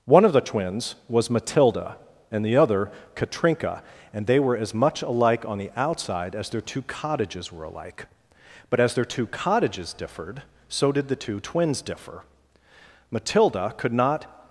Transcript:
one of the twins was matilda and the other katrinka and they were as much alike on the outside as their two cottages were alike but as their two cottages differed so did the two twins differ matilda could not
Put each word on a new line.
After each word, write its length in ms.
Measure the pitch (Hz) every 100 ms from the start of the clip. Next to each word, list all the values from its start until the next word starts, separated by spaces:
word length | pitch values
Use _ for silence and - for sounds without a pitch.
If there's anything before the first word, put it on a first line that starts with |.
one 200 | - 160
of 80 | 214
the 80 | 139
twins 540 | - 110 92 101 - - -
was 220 | 117 110
matilda 680 | 117 - 160 131 92 87 - - _ _
and 140 | 107
the 120 | 110 123
other 360 | 156 98 101 - -
katrinka 680 | - 123 - 170 160 87 87 - - -
and 140 | 107 104
they 120 | 135
were 180 | 135 117
as 160 | 107
much 300 | 110 143 151
alike 420 | 151 120 117 117
on 140 | - 101
the 140 | 98
outside 600 | 120 147 165 - 90 90
as 140 | 104 101
their 120 | 113
two 220 | - 135
cottages 680 | - - 151 147 101 90 85
were 140 | 85
alike 420 | 78 85 85 - - _ _ _ - - _
but 80 | 123
as 160 | 120
their 100 | -
two 220 | 117 - 110
cottages 680 | - 175 226 147 95 82
differed 500 | - 82 - 85 131 - _ _
so 240 | - 139
did 160 | 143 135
the 80 | 131
two 240 | - 101
twins 420 | - 170 170 123
differ 420 | - 82 - 82 - _ _ _ _ _ - _ _
matilda 640 | 113 - 208 208 98 101 -
could 160 | 127
not 340 | 120 127 151 - - -